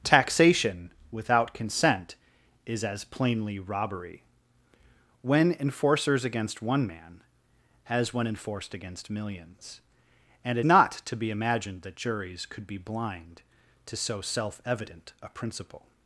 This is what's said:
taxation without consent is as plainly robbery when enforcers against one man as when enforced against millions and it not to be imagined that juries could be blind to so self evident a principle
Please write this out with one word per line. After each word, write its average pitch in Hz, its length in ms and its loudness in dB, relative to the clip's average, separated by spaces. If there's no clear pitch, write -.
taxation 131 880 4
without 117 420 2
consent 110 600 0
is 113 180 -4
as 104 200 -4
plainly 110 560 -2
robbery 95 640 -6
when 160 380 6
enforcers 143 680 2
against 113 360 -4
one 123 260 0
man 82 340 -14
as 120 260 0
when 120 120 0
enforced 104 480 -8
against 92 360 -14
millions 98 680 -10
and 123 140 0
it 120 80 2
not 165 280 8
to - 100 -6
be 110 140 -4
imagined 107 520 -2
that 95 140 -14
juries 98 500 -6
could 101 220 -14
be 101 100 -10
blind 92 640 -8
to - 100 -10
so 104 260 -4
self - 440 -6
evident 104 560 -6
a - 80 -16
principle - 580 -12